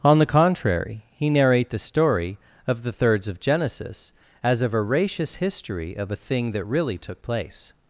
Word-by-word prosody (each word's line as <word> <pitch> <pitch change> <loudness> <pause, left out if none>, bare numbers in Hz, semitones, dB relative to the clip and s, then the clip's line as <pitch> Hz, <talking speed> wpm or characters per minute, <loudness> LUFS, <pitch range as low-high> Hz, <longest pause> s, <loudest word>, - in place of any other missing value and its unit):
On 145 +1 +8
the 155 - +7
contrary, 115 - +2
he 150 +5 -1
narrate 130 -4 +5
the 110 - -4
story 105 - +1 0.3
of 120 -2 -2
the 120 - -3
thirds 110 -4 +2
of 95 -3 -7
Genesis 145 -2 -2 0.3
as 125 0 +2
a 125 - +3
veracious 145 - 0
history 100 - -5
of 100 0 -6
a - - -2
thing 120 0 -3
that 105 -2 -4
really 135 - -1
took 90 +2 -12
place. 115 -8 -6
120 Hz, 175 wpm, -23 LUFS, 105-150 Hz, 0.3 s, On